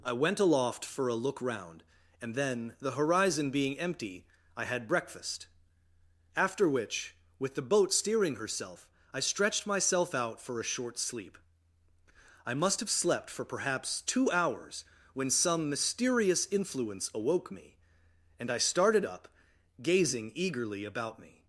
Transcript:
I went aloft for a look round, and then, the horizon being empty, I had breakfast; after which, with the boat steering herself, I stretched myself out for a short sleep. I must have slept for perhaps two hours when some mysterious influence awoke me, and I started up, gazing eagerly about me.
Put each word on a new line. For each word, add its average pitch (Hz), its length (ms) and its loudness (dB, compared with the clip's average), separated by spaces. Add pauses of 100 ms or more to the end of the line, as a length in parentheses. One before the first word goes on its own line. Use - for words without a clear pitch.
I 123 100 -2
went 160 260 2
aloft 139 440 4
for - 240 -2
a 120 80 0
look 131 280 -2
round, 92 400 -6 (360)
and 117 140 -8
then, 120 460 -2
the 135 140 -2
horizon 151 580 4
being 139 260 0
empty, 127 480 -6 (320)
I 113 80 -4
had 117 220 -2
breakfast; - 580 -2 (880)
after 185 320 2
which, - 480 -2 (220)
with 131 160 -4
the 151 80 -4
boat 185 320 4
steering 196 440 2
herself, 101 520 -8 (240)
I 131 60 -4
stretched - 480 0
myself 180 480 2
out 117 260 -2
for 120 180 -6
a 110 120 -4
short 120 260 -6
sleep. 101 400 -6 (1120)
I 120 80 -2
must 180 260 2
have 214 100 -4
slept 151 380 2
for - 160 -8
perhaps 127 560 -4
two 254 320 2
hours 135 540 0 (260)
when 135 180 -2
some 165 380 2
mysterious 214 760 2
influence 127 680 -2
awoke 120 380 0
me, 90 240 -16 (640)
and 127 120 -6
I 120 80 0
started 196 460 4
up, 92 240 -10 (540)
gazing 127 520 2
eagerly 120 520 -4
about 113 340 -6
me. - 160 -20 (120)